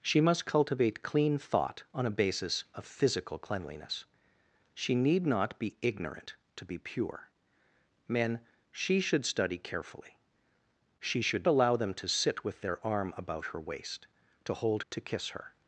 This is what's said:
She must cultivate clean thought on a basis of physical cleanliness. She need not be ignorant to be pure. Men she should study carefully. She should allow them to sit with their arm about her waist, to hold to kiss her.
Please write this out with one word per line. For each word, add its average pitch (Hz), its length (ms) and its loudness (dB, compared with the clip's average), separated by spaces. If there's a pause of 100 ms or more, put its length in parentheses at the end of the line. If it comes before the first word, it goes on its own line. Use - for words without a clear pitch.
She - 180 4
must 165 280 4
cultivate 131 560 2
clean 151 340 2
thought - 460 0 (100)
on 127 120 -2
a 104 120 -2
basis 95 460 0 (100)
of - 120 -12
physical - 520 0
cleanliness. 78 680 -8 (680)
She - 220 0
need 156 320 4
not 113 320 2
be 110 220 -4
ignorant 95 540 -4 (200)
to - 100 -14
be 90 120 -8
pure. - 520 -6 (800)
Men 117 320 0 (320)
she - 280 0
should - 260 0
study 90 320 0
carefully. - 600 -10 (840)
She - 220 -2
should 98 260 2
allow 123 300 8
them 104 180 0
to - 140 -6
sit - 360 0
with 104 160 -6
their 90 260 -4
arm 101 300 0
about 82 300 -6
her - 140 -8
waist, 78 460 -10 (380)
to 98 100 -2
hold 107 360 0
to - 100 -6
kiss - 300 -6
her. - 220 -12 (160)